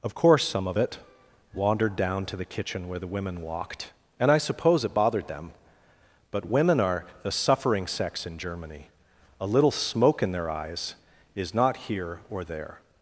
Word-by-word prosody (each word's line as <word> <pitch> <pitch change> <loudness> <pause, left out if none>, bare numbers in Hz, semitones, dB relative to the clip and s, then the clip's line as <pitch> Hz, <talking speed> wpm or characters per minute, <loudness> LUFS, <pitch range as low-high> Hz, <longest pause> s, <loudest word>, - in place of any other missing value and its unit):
Of - - -6
course 165 -5 +7
some 95 -1 -2
of 90 - -3
it - - 0 0.5
wandered 105 +2 +1
down 95 +1 -1
to 100 - -6
the 90 - -6
kitchen 90 -2 -6
where 90 0 -6
the 95 - -8
women 95 -2 -5
walked, 80 +1 -8 0.3
and - - +6
I 150 - +8
suppose 165 +2 +3
it - - -3
bothered 110 +2 +2
them, 80 +1 -10 0.8
but 100 - -4
women 155 +8 +4
are 90 -3 +1 0.2
the - - -3
suffering 125 -9 +2
sex - - -3
in 80 -2 -10
Germany; 80 -3 -10 0.5
a 95 - -4
little 135 +7 +5
smoke 125 +6 +3
in 100 -3 +1
their 85 -2 -4
eyes 80 +2 -6 0.4
is 95 -4 -5
not 125 +3 +3
here 95 -9 -6
or 95 -4 -6
there. 80 -2 -10
95 Hz, 180 wpm, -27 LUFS, 85-115 Hz, 0.8 s, I